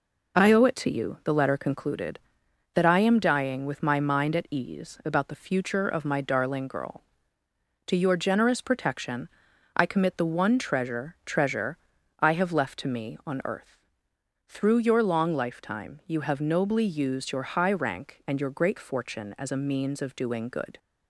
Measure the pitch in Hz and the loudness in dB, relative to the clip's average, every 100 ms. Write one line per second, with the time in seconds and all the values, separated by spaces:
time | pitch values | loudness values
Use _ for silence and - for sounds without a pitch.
0 | _ _ _ 180 208 220 254 - - 117 | _ _ _ 4 8 8 6 2 -4 -2
1 | 104 - - 151 139 139 143 135 147 139 | -6 -6 0 2 2 2 -2 -4 -4 -4
2 | 80 - _ _ _ _ _ - 170 175 | -6 -10 _ _ _ _ _ 4 4 6
3 | 226 233 180 143 135 131 139 143 151 143 | 4 4 4 2 0 -4 -6 -2 0 2
4 | 143 139 147 165 - 143 120 73 165 - | 2 2 2 -2 -2 -6 -6 -10 -14 -10
5 | 156 151 - 151 - 190 185 196 196 165 | -2 -2 -2 -10 -2 -2 0 -2 -2 -4
6 | 147 143 135 131 131 139 131 80 62 - | -2 -4 0 0 0 -4 -6 -8 -10 -12
7 | _ _ _ _ _ _ _ _ - 180 | _ _ _ _ _ _ _ _ -2 2
8 | 185 180 190 196 233 247 - 247 143 - | 2 2 2 4 2 2 -2 0 0 -2
9 | - 120 - _ _ _ _ - 175 196 | -8 -8 -10 _ _ _ _ 0 2 2
10 | 185 - 165 165 196 247 - 135 123 120 | 0 0 -2 2 2 2 0 -2 -2 -6
11 | 143 - - - 139 113 110 160 _ _ | -8 -16 -4 0 0 0 -4 -6 _ _
12 | _ _ 156 165 180 160 135 - 139 120 | _ _ 2 2 2 2 0 -4 -4 -4
13 | 113 147 - 135 - - - _ _ _ | -6 -10 -8 -6 -6 -8 -12 _ _ _
14 | _ _ _ _ _ - 202 233 226 226 | _ _ _ _ _ 0 4 4 4 2
15 | 214 165 165 151 123 - - 107 92 147 | 4 2 2 0 -2 -6 -8 -8 -8 -16
16 | - 160 143 139 151 170 196 220 220 151 | -6 -4 -2 -2 0 0 0 0 0 -2
17 | 135 131 - 135 135 175 180 196 127 90 | -2 -2 -4 -6 -4 0 0 0 -2 -4
18 | 131 - - 139 139 135 170 233 - 131 | -12 -12 -4 -2 -4 0 0 0 -6 -6
19 | - - 101 - 139 135 139 135 135 143 | -6 -10 -10 -10 -6 -4 -2 -2 -4 -4
20 | 135 - 123 117 117 - - - _ _ | -8 -4 -4 -4 -6 -6 -8 -12 _ _